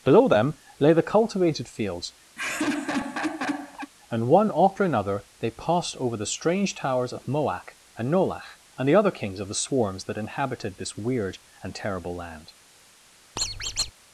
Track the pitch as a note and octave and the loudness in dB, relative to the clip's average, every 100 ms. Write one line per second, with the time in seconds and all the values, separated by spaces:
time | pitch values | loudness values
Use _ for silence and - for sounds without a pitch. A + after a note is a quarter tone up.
0 | - F3+ C4 A2 B2+ - - - C#3+ E3 | 8 8 8 4 4 -2 -16 2 6 6
1 | E3 G#3 A3+ G3 E3+ C#3+ A#2+ - G#2 F2 | 4 2 2 2 0 0 -8 -6 -6 -6
2 | - - - - - - D4+ D4 - C#4+ | -10 -16 -20 -10 -8 -4 -2 -2 -4 -4
3 | - - D#4+ - C4 D4 - - D4+ - | -4 -6 -6 -4 -4 -6 -8 -14 -16 -18
4 | - A#2 A#2 F3 G#3+ D3 F#3+ - G3 A#2+ | -6 -2 6 6 6 4 2 4 2 2
5 | G2+ G2+ - _ A#2 - - F3 - - | 0 -4 -6 _ -6 -4 -2 0 -2 -4
6 | C3 A2+ G#2 - D#3+ F#3+ G3 - D3 B2+ | -4 -2 -6 -2 0 2 0 -2 -2 -2
7 | B2 A2+ - C#3+ B2 F2+ - - - - | -2 -6 -4 -2 0 -2 -10 -20 -20 -6
8 | A#2 F3+ C#3+ E2 - - - - C3 F3+ | 0 2 2 -2 -12 -20 -18 -2 4 6
9 | G3+ - A2 F#2+ F#2+ G#2+ - C3+ G#2 F#2+ | 4 -2 -8 -6 -6 -6 -2 0 0 -2
10 | - G#2+ G#2+ - C#3 A#2+ G#2+ F#2 F#2+ - | -8 -6 -6 -4 -6 -4 -8 -8 -12 -6
11 | G#2+ B2+ F#2+ - - - F#2+ - A2 F#2 | -4 -2 -4 -8 -20 -14 -12 -8 -6 -6
12 | F2 F2 E2+ D#2+ E2 _ _ _ _ _ | -6 -10 -10 -16 -20 _ _ _ _ _
13 | _ - _ - - - - - - - | _ -20 _ -8 -8 -6 -10 -6 -8 -10
14 | _ | _